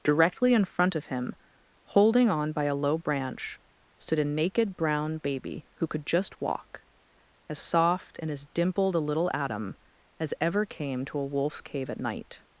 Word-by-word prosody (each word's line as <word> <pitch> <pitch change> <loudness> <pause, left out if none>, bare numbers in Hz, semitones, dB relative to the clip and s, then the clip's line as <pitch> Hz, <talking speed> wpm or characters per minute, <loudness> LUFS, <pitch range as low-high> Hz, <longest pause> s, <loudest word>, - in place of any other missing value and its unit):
Directly 165 +11 +5
in 220 -4 +6
front 180 0 +2
of 155 -1 -3
him, 125 -2 -4 0.5
holding 225 +4 +6
on 155 -5 0
by 150 -1 -1
a 145 -1 +1
low 145 +2 +1
branch, 140 -5 -3 0.4
stood 160 - -1
a 150 - +3
naked 180 +8 +1
brown 155 -1 0
baby 140 +1 -5
who 165 - -1
could 155 -1 -5
just 180 +5 0
walk - - -4 0.7
as - - -5
soft 170 +2 +2
and 160 -1 -4
as 145 -1 -8
dimpled 185 +3 +1
a - - +4
little 155 +3 +1
atom 110 -8 -3 0.4
as 160 -2 -2
ever 200 +6 +2
came 135 -9 -5
to 145 +2 -4
a 140 - -1
wolf's 140 +1 -2
cave 135 -2 -6
at - - -6
night. - - -6
155 Hz, 175 wpm, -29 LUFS, 145-180 Hz, 0.7 s, in